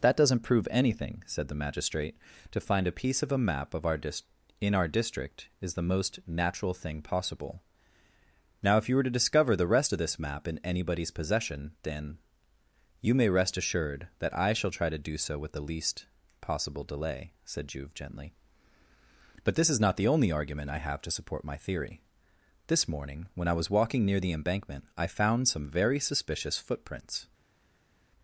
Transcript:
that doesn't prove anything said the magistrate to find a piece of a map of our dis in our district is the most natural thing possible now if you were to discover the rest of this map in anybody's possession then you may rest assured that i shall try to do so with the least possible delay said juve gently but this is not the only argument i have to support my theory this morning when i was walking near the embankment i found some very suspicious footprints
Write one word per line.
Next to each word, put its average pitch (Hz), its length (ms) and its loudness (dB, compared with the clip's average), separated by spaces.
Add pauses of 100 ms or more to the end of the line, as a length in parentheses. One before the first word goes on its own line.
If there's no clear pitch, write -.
that 127 160 6
doesn't 131 240 6
prove 117 280 2
anything 113 560 0
said 73 220 -4
the 76 80 -6
magistrate 73 600 -2 (340)
to - 80 -2
find 98 280 2
a - 40 2
piece - 320 -2
of 135 80 -2
a 139 60 2
map 80 360 0
of 80 120 -4
our 80 120 2
dis 73 260 -6 (360)
in 101 160 2
our 92 120 4
district - 640 -4 (100)
is 90 140 -4
the 90 80 -4
most 92 460 0
natural 87 460 0
thing 78 280 -6
possible 76 640 -4 (960)
now 101 160 6
if 107 100 2
you 127 80 2
were 135 80 6
to 131 60 2
discover 123 460 4
the 87 100 4
rest 120 260 4
of 87 80 0
this 80 200 -2
map 73 280 -4
in 80 160 -4
anybody's 87 460 0
possession 80 640 -2 (120)
then 76 360 -6 (840)
you 117 140 4
may 123 140 6
rest 92 280 4
assured 78 500 -2 (120)
that - 180 -2
i 98 160 2
shall 104 160 0
try 85 200 0
to 78 100 -2
do 76 180 -4
so 73 220 -4
with 76 140 -8
the 73 80 -4
least 80 440 -4 (360)
possible 73 420 -4
delay 73 500 -6 (100)
said 76 240 -8
juve 69 260 -10
gently 71 400 -12 (1120)
but 104 120 2
this 160 140 4
is 135 100 2
not 101 180 4
the 101 100 4
only 131 240 4
argument 73 380 -2
i 73 80 -4
have 73 260 -4
to - 80 -8
support - 320 -6
my 71 140 -6
theory 80 440 -6 (680)
this 165 200 2
morning 73 460 -6
when 87 140 -2
i 85 60 4
was 85 180 0
walking 113 340 2
near 98 140 4
the 92 120 0
embankment 80 540 -4 (100)
i 85 120 0
found 113 400 2
some 73 220 -2
very 104 300 2
suspicious - 600 -4
footprints - 680 -8 (960)